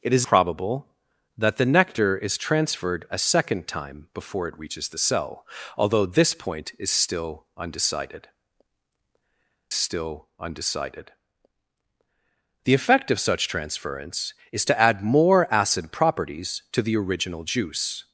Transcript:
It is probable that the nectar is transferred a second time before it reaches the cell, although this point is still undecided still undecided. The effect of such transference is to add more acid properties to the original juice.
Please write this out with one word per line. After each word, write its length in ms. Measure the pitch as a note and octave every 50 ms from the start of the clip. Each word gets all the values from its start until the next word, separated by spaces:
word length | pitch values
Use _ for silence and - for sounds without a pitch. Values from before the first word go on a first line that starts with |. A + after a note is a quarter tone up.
It 120 | - A#2 B2+
is 140 | B2+
probable 640 | B2 - A2 F#2+ F2+ E2+ E2 - F#2 G#2 B2 C#3 - _ _ _ _ _ _ _ _ _ _
that 200 | - A2 G#2+ -
the 80 | - B2+
nectar 520 | B2+ C#3+ F3+ F#3 - - - G#2+ G2 F#2+
is 200 | G2 A2 G2+ -
transferred 680 | - - - D#3 D#3 D#3 D3+ - - - F2+ F2+ E2+ - _
a 100 | F#2+ F#2
second 480 | - - - E3+ - - A2+ F#2 D#2
time 400 | - - E2 C#2+ C#2 C#2 D2 D2 _ _
before 340 | - - - - G2 F2
it 100 | D#2+ -
reaches 320 | D#2 D#2 D2+ - - - -
the 80 | -
cell, 480 | D#2 - - C3 F#2 C#2+ - - - _ - - - - - -
although 280 | - G2+ G#2 A2 G#2+ G2
this 280 | F2+ F2+ D#3 E3 - -
point 400 | - - F#2+ E2 D#2 D2+ - - _
is 120 | - F#2+
still 540 | - - - - F#2+ E2+ E2 D#2+ D2+ D2+ _ _ _
undecided 720 | - F2 E2+ D2+ D#2+ - - - D2 C#2 C2+ - D#2+ - _ _ _ _ _ _ _ _ _ _ _ _ _ _ _ _ _ _ _ _ _ _ _ _ _ _ _ _ _
still 560 | - - - - - E2+ D#2+ D#2+ D#2 D2 _ _ _ _
undecided. 720 | F2 E2+ D#2 D2 D#2 - - D#2 C#2+ C2 - - - - _ _ _ _ _ _ _ _ _ _ _ _ _ _ _ _ _ _ _ _ _ _ _ _ _ _ _ _ _ _ _
The 100 | B2 C3
effect 380 | C3+ - - B3+ C4+ - -
of 80 | B2 G2
such 300 | - - F#2 - - -
transference 840 | - E2+ D2+ D2+ - - - D2+ C#2 C#2 C#2+ E2 - - - - - _ - _
is 140 | - - -
to 140 | - C3 A2
add 240 | A2+ A2+ G#2+ F#2+ G2
more 500 | G#2+ B2+ D3 D#3+ F3+ F#3+ F#3 E3+ - A2+
acid 380 | G#2+ G2+ - - F#2+ D#2+ -
properties 720 | - - D#3+ D#3+ - - E2 C#2 D2 E2 F#2 - - - _ _
to 100 | - B2+
the 160 | G#2+ A2+ A2
original 460 | G#2+ G2 F#2 F#2+ E2+ - F#2+ F2 D#2+ E2
juice. 600 | - - B2+ G2+ D#2+ - - - - - - - _